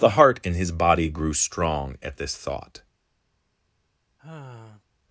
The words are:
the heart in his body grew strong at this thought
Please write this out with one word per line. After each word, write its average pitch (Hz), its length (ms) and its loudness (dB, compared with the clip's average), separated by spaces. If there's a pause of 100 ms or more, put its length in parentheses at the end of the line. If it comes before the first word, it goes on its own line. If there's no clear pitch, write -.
the 104 160 4
heart 135 260 6
in 87 120 -2
his 87 160 -2
body 82 380 2
grew 78 260 -4
strong 73 640 -4
at 69 160 -12
this - 180 -8
thought - 460 -10 (2250)